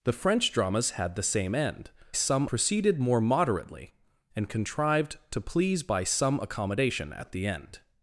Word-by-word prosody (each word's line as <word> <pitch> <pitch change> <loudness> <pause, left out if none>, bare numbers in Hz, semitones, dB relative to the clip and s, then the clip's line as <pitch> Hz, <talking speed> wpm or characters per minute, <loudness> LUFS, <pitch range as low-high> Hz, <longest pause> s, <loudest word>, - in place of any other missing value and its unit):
The 120 - +1
French 220 - +2
dramas 110 - +1
had 90 0 -5
the 105 - -5
same 95 -1 +1
end, - - -3 0.2
some 140 0 +2
proceeded 205 - +2
more 125 -2 +3
moderately, 125 +5 0 0.4
and 105 -1 -4
contrived 150 +8 0
to - - -4
please 180 0 0
by 95 - -1
some 135 +8 +2
accommodation 100 - -2
at - - -13
the 95 +2 -4
end. 80 -9 -7
125 Hz, 155 wpm, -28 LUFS, 100-150 Hz, 0.4 s, more